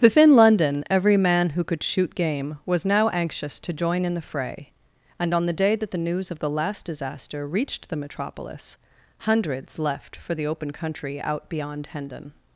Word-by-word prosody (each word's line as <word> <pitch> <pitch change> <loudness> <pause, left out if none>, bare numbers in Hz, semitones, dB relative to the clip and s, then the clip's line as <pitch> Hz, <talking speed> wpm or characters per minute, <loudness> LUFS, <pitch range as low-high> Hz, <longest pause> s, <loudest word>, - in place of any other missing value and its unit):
Within 295 +6 +9
London 180 - +7
every 195 +2 +5
man 175 -3 +4
who 175 +4 -1
could 165 -2 -4
shoot 185 -2 0
game 150 -5 -2
was 180 -2 0
now 210 +3 +4
anxious 165 -5 -2
to - - -4
join 170 +2 -1
in 175 0 -1
the 170 - -4
fray, 140 -1 -7 0.5
and 175 -1 0
on 170 0 +2
the 170 - 0
day 195 +5 +3
that 215 -2 -6
the 180 - -3
news 175 +2 -2
of 165 - -7
the 150 - -2
last 155 +8 -3
disaster 145 -1 -6
reached 200 - -3
the 160 - -4
Metropolis, 145 -1 -8 0.4
hundreds 210 -12 -1
left 150 -3 -4
for 170 - -6
the 155 -2 -3
open 155 -1 -4
country 145 -2 -7
out 150 -1 -4
beyond 150 -2 -6
Hendon. 145 0 -10
165 Hz, 185 wpm, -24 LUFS, 150-185 Hz, 0.5 s, Within